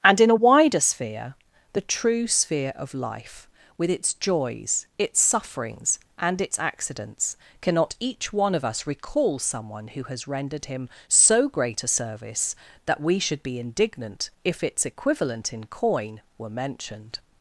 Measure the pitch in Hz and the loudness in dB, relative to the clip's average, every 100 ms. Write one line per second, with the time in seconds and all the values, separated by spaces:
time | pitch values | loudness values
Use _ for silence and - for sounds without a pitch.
0 | 196 196 226 226 240 277 311 170 - - | 8 8 6 8 8 8 6 4 0 -2
1 | 117 107 120 - _ _ _ - - - | -8 -8 -10 -14 _ _ _ -6 -4 0
2 | 233 233 233 - - 151 135 - 135 135 | 0 0 0 0 0 -2 -2 -6 -8 -6
3 | 120 110 - - - _ - - 170 180 | -6 -8 -14 -20 -20 _ -20 -4 -2 0
4 | - - 196 175 127 113 104 - - - | -2 -4 0 0 0 -4 -4 -4 -6 -4
5 | 208 - - 220 - - 113 113 - - | -2 2 2 2 -2 -8 -8 -4 -4 -4
6 | _ - 170 185 196 - 160 - - 131 | _ -4 -2 -2 -4 -2 -4 -4 -10 -8
7 | 107 - - - - - - 165 160 - | -10 -6 -6 -6 -20 -4 0 2 0 -2
8 | 247 - - 208 202 165 127 110 - 143 | -8 -6 -4 0 2 0 -2 -4 -6 -8
9 | - 302 254 135 - 120 110 107 110 143 | -4 0 0 0 -4 -6 -8 -12 -10 -10
10 | 127 127 - 139 139 147 - 131 127 - | -8 -10 -6 -6 -4 -8 -8 -8 -10 -14
11 | - - - 220 277 - 123 107 123 - | 2 6 8 6 4 0 -2 -2 -2 -2
12 | 113 110 107 104 - - - - - 151 | -4 -8 -8 -6 -6 -6 -18 -10 -2 0
13 | 151 190 - 143 135 123 120 117 214 - | 2 2 0 -4 -4 -6 -6 0 0 0
14 | 110 101 - _ 180 165 151 - - - | -10 -8 -10 _ -4 -2 -4 -2 -4 0
15 | 277 302 143 113 - 113 110 - 233 151 | 0 2 0 -2 -6 -8 -12 -2 0 0
16 | 107 110 _ _ 113 113 135 - - 107 | -2 -12 _ _ -8 -6 -6 -6 -12 -14
17 | 110 - _ _ | -14 -16 _ _